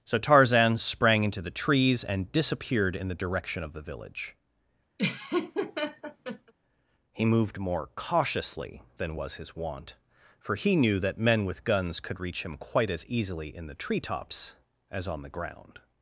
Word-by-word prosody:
So 120 - +1
Tarzan 115 -3 +7
sprang 115 -2 +4
into 105 -1 -2
the 90 0 -8
trees 130 -4 +3
and 95 -2 -4
disappeared 125 - +1
in 95 0 -6
the 90 - -5
direction 95 -1 -4
of 75 -1 -10
the 75 - -11
village. 75 - -10 2.8
He 110 - -2
moved 110 -4 +2
more 90 -2 -4
cautiously - - -1
than 80 - -6
was 80 - -5
his - - -14
wont, - - -8 0.4
for - - -3
he 200 -2 +2
knew 110 - +4
that 95 0 -2
men 115 -2 +4
with 90 -1 -7
guns 90 -4 0
could 90 - -9
reach 90 -2 -4
him - - -9
quite 110 - 0
as 85 -2 -4
easily 95 -11 -4
in 85 -2 -12
the 70 - -13
treetops - - -3 0.3
as - - -4
on 75 - -6
the 70 - -14
ground. - - -11
100 Hz, 155 wpm, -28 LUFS, 90-115 Hz, 2.8 s, Tarzan